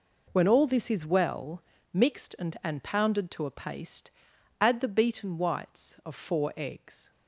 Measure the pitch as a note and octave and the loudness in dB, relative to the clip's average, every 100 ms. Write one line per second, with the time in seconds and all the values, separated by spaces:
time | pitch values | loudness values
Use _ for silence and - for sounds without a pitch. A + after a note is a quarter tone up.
0 | _ _ _ F#3 F3 B3 D4 B3+ - G#3 | _ _ _ 2 6 6 6 2 0 -2
1 | D#3 F#3 D#3 A#2+ C3 F3 _ _ _ F3 | 2 2 2 -2 -8 -12 _ _ _ 2
2 | C4+ - - - E3+ - E3+ D3 - G#3 | 2 2 -12 -6 -6 -4 -6 -6 -2 0
3 | A3 G#3 F3+ - C#3+ - - C#3+ D#3+ - | 2 0 -4 -6 -6 -6 -10 -8 -10 -14
4 | - _ _ _ _ _ A3 B3 B3 G3+ | -18 _ _ _ _ _ 2 4 0 2
5 | A#3 - G3 E3 F3 D3 - - - - | 2 0 -6 -2 -2 -2 -8 -16 -16 -14
6 | - - - E3 D3 - C#3 B2 - - | -14 -12 -2 0 0 -4 -8 -8 -16 -20
7 | - _ | -20 _